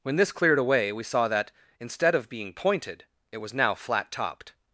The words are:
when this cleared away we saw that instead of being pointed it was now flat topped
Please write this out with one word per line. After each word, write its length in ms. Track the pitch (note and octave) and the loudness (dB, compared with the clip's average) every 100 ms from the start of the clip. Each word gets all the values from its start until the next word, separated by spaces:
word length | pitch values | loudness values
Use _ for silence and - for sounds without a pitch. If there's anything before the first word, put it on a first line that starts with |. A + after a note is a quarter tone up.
when 120 | C3 | -2
this 160 | D3+ G3 | 2 2
cleared 280 | - E3+ C#3+ | 4 4 4
away 320 | B2+ C3+ G2+ | 4 2 2
we 120 | G#2+ | -4
saw 240 | A2+ B2+ A2+ | -2 0 2
that 240 | G#2+ - _ _ _ | 0 -2 _ _ _
instead 360 | A#2+ - E3 | -16 0 2
of 140 | E3 A#2 | 2 -4
being 240 | A#2+ G2+ | -12 -12
pointed 520 | F2+ F#3+ G3+ G2+ E2 - _ _ | -2 -2 -2 -6 -16 -20 _ _
it 60 | A2 | -12
was 160 | G#2+ | -8
now 220 | B2+ A#2+ | 0 0
flat 360 | F#2+ - A2 - | 0 -2 -2 -2
topped 440 | - G2+ - - _ _ | -6 -6 -6 -20 _ _